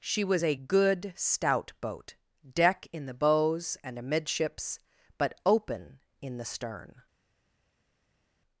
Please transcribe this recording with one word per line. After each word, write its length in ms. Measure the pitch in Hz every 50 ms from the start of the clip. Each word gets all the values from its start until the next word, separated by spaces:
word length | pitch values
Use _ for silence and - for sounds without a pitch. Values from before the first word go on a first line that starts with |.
| -
She 200 | - - 214 202
was 200 | 185 190 170
a 140 | 170 160 147
good 600 | 131 135 131 185 196 196 196 196 180 185 196 175
stout 560 | - - - - - 180 147 135 117 - - - _
boat, 340 | - 110 95 67 - - - _ _ _ _ _ -
deck 400 | 135 127 170 165 175 190 - - - -
in 140 | 160 143
the 80 | 131 127
bows 640 | 127 151 151 156 156 156 160 160 170 170 - - - -
and 140 | 135 120
amidships, 800 | 120 120 131 151 165 156 - - - 160 151 _ - - - - - _ _ _ _ _ _ _
but 240 | _ 143 139 - _ _
open 580 | 185 214 226 - - 120 92 87 - 131 135 _ _ _ _
in 160 | - 135 123
the 80 | 120 117
stern. 560 | - - - 123 113 110 90 - - - 123 _ _ _ _ _ _ _ _ _ _ _ _ _ _ _ _ _ _ _ _ _ _ _ _ _ _ _ _ _ _ _ _